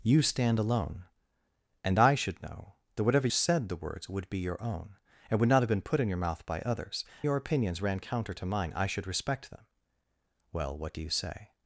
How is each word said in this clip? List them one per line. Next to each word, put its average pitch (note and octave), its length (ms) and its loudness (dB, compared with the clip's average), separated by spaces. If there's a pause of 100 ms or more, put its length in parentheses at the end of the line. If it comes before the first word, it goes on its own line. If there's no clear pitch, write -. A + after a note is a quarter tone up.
You C#3+ 200 6
stand A#2 340 2
alone, G#2 460 0 (800)
and F#2+ 160 4
I C3 160 8
should - 260 -6
know - 320 -12 (220)
that G#2+ 80 0
whatever B2+ 260 4
said C#3+ 400 2
the F2+ 60 -2
words - 340 -8
would F#2+ 220 -4
be G2 80 -2
your F2+ 220 -4
own, G2+ 340 -6 (340)
and A2 100 2
would A#2 100 6
not C3 120 8
have A#2 80 0
been G2+ 140 2
put - 160 0
in A#2 100 2
your F#2 80 0
mouth E2+ 300 -2
by D#2+ 140 -4
others, - 440 -6 (180)
your C#3+ 140 0
opinions A2 440 0
ran G2 180 0
counter A2 360 -4
to - 100 -8
mine F#2 320 -2
I G2 100 0
should F#2+ 200 -4
respect - 420 -4
them. - 160 -18 (880)
Well, D2 240 -4
what D#2 160 -6
do D#2+ 80 -8
you D#2 80 -6
say?" - 440 -8 (120)